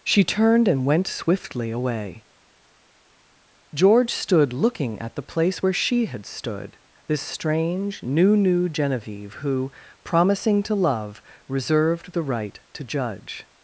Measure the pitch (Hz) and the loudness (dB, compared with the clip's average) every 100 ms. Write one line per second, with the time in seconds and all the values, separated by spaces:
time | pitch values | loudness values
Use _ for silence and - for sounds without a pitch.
0 | - 202 190 - 220 233 220 135 131 160 | 2 2 2 2 4 4 4 2 2 2
1 | 190 - - 190 - 123 113 117 127 113 | 0 -4 0 0 -2 -6 -4 -2 -2 -4
2 | 101 92 _ _ _ _ _ _ _ _ | -6 -12 _ _ _ _ _ _ _ _
3 | _ _ _ _ _ _ _ 143 190 226 | _ _ _ _ _ _ _ 4 6 6
4 | 240 - - 170 143 123 220 - 127 110 | 4 -4 2 4 4 2 0 0 -4 -4
5 | 117 - - 165 170 180 190 185 - 240 | -6 -8 -6 0 0 2 -2 0 0 0
6 | 214 120 101 - 117 101 104 - _ _ | 0 -6 -10 -10 -8 -8 -10 -16 _ _
7 | - 151 - - 160 160 165 185 202 196 | -4 -4 -4 -6 -2 0 0 -2 -4 -6
8 | 117 147 196 208 196 175 180 151 143 127 | -2 4 4 6 4 2 0 -2 -2 -2
9 | 107 101 101 - 143 131 131 - - - | -6 -12 -12 -6 -4 -2 -4 -10 -20 -20
10 | - 170 180 202 220 208 202 208 170 113 | -2 2 2 2 2 0 0 0 0 0
11 | 104 107 - - - 135 131 151 160 170 | -6 -14 -20 -20 -6 -6 0 2 2 -2
12 | - 170 143 120 107 - _ - 127 147 | -4 -6 -2 -4 -4 -10 _ -14 -6 -4
13 | 123 98 123 - - _ | -4 -6 -12 -16 -18 _